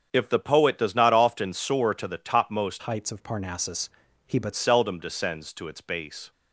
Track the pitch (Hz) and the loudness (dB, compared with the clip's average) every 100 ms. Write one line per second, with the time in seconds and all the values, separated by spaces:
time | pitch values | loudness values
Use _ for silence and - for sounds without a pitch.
0 | _ 127 120 117 - 147 147 - 107 113 | _ -2 2 -2 4 4 4 2 0 4
1 | 117 113 120 - 98 90 - 139 113 101 | 6 6 4 2 -6 -4 -2 0 0 -2
2 | 98 87 - 120 - 107 101 - - 110 | -6 -8 0 0 0 -4 -4 -6 -8 -8
3 | - 110 - 110 95 87 - 85 - _ | -8 -12 -8 -8 -6 -8 -6 -6 -10 _
4 | _ _ _ 131 104 - - 120 104 87 | _ _ _ -4 -2 -2 4 4 4 -4
5 | 82 - 95 80 76 - 82 - - 85 | -8 -6 -6 -6 -12 -12 -12 -14 -10 -8
6 | 76 - - _ _ | -8 -16 -20 _ _